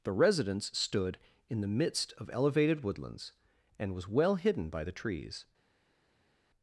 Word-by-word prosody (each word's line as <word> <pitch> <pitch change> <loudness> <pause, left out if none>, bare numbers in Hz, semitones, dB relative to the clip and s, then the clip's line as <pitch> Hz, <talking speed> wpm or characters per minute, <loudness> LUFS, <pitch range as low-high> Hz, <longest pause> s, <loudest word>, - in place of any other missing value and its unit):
The - - -3
residence 100 - +3
stood 95 -3 0 0.3
in 110 - -3
the 100 - -3
midst 100 - 0
of - - -13
elevated 150 +5 +3
woodlands, 70 -11 -7 0.4
and 100 -3 -4
was 90 +1 -9
well 155 - +4
hidden 185 - 0
by 80 0 -6
the 90 - -7
trees. - - -7
100 Hz, 145 wpm, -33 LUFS, 90-150 Hz, 0.4 s, well